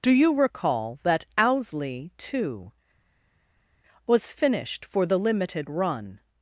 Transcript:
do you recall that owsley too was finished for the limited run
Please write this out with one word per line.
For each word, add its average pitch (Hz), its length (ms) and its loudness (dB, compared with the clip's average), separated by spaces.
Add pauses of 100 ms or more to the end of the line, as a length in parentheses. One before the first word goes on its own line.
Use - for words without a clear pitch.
do 247 80 2
you 285 240 6
recall 131 680 0
that 165 220 0 (120)
owsley 160 800 0
too 117 540 -6 (1300)
was 233 260 2
finished 220 540 -2
for 185 220 0
the 185 100 2
limited 190 500 -2
run 143 520 -4 (220)